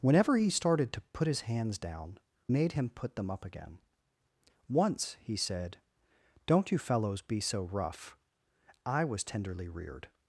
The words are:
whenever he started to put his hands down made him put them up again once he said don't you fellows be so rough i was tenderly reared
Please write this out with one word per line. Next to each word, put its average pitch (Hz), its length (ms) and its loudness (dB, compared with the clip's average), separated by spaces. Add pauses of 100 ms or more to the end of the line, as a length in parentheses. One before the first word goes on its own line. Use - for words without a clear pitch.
whenever 165 340 6
he 220 140 4
started 160 420 2
to - 100 -6 (120)
put 160 140 0
his 147 140 0
hands 113 360 -2
down 82 420 -8 (300)
made 151 240 2
him 127 160 0
put - 260 -8
them 101 140 -4
up 95 160 -6
again 82 340 -12 (920)
once 165 500 2
he 110 160 -4
said 90 420 -4 (680)
don't 185 260 4
you 185 60 2
fellows 107 460 0
be 107 180 -4
so 101 220 -2
rough 90 560 -6 (680)
i 143 220 0
was 113 180 -4
tenderly 92 460 -6
reared 80 400 -10 (180)